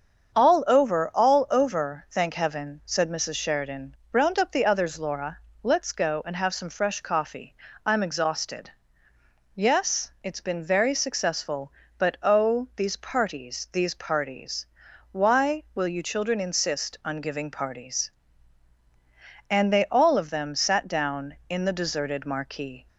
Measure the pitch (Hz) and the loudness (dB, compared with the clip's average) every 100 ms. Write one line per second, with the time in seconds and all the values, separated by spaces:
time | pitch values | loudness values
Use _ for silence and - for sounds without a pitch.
0 | _ _ _ 226 269 349 - 254 262 170 | _ _ _ 6 8 6 6 4 6 2
1 | 165 - 247 285 262 247 269 170 143 143 | 0 4 6 6 4 2 2 0 -4 -6
2 | _ 196 170 170 160 147 143 147 - - | _ -2 -2 0 -2 -2 -8 -12 -4 0
3 | 165 165 160 151 - 147 139 139 135 - | 0 -2 -4 -4 -2 -2 -4 -8 -12 -18
4 | _ 233 311 370 370 285 196 196 170 151 | _ 2 2 2 -2 0 2 2 0 -4
5 | 156 143 143 170 - - 220 339 - - | -4 -4 -6 -10 -20 -8 0 0 -2 -2
6 | 165 151 170 180 185 - 175 - 208 - | -2 -2 -6 -2 -2 -4 -10 -4 -4 -2
7 | - 165 151 - - _ - - - 214 | -2 -2 -2 -12 -18 _ -20 -6 0 0
8 | 185 165 160 160 - 117 101 _ _ _ | 0 0 0 -2 -8 -10 -14 _ _ _
9 | _ _ _ _ _ - 214 320 - - | _ _ _ _ _ 0 2 2 0 -6
10 | - _ 196 - 185 175 160 190 240 277 | -8 _ -12 -8 -6 -6 0 2 2 0
11 | 269 - 180 160 - 143 139 _ _ _ | -4 -2 -2 -2 -6 -8 -8 _ _ _
12 | 180 - 196 208 220 240 254 - 196 - | 0 2 4 4 4 0 -4 -4 -4 -4
13 | - 254 220 143 123 - - 180 175 - | -4 -2 -2 -4 -12 -12 -6 -2 -2 -4
14 | - 156 135 131 - - - _ - - | -2 -2 -2 -10 -10 -10 -10 _ -20 -20
15 | _ 190 202 254 277 311 - - 185 175 | _ 2 4 4 2 -2 -6 -4 -2 -2
16 | 165 214 214 226 185 175 180 143 - - | -4 -4 -2 -2 -2 -2 -2 -2 -6 -8
17 | 160 151 151 143 151 - 135 123 - - | -8 -6 -6 -6 -8 -6 -8 -8 -8 -6
18 | - _ _ _ - _ _ _ _ _ | -6 _ _ _ -20 _ _ _ _ _
19 | _ _ - - _ 202 202 202 196 240 | _ _ -20 -20 _ 2 4 4 4 4
20 | 330 247 156 156 147 147 - 196 180 160 | 6 4 0 -4 -4 -2 0 0 0 -2
21 | 143 143 139 151 _ 180 190 180 170 156 | -2 -4 -8 -14 _ -2 -2 -2 -4 -4
22 | 143 143 139 135 139 - 139 127 _ | -4 -4 -4 -6 -6 -10 -10 -12 _